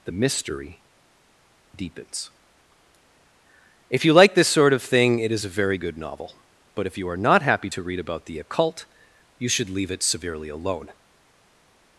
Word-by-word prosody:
The - - -11
Mystery 90 - -4 0.9
deepens. - - -10 1.6
If 130 +5 -1
you 160 - +6
like 185 +2 +9
this 175 -2 +6
sort 140 -3 +5
of 130 - -1
thing 120 -2 +3
it 110 0 -3
is 110 -2 -2
a 100 +1 -8
very 95 -1 0
good 85 -2 -8
novel, 80 - -13 0.4
but 100 - -5
if 95 - -9
you 90 -2 -6
are 85 - -7
not 100 - +4
happy - - 0
to 95 - -8
read 90 +1 -7
about 90 - -9
the - - -12
occult, 165 0 -3 0.5
you 125 - -5
should 120 - 0
leave 95 0 -6
it 95 - -6
severely 80 -4 -2
alone. 85 +6 -8
100 Hz, 165 wpm, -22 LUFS, 90-130 Hz, 1.6 s, like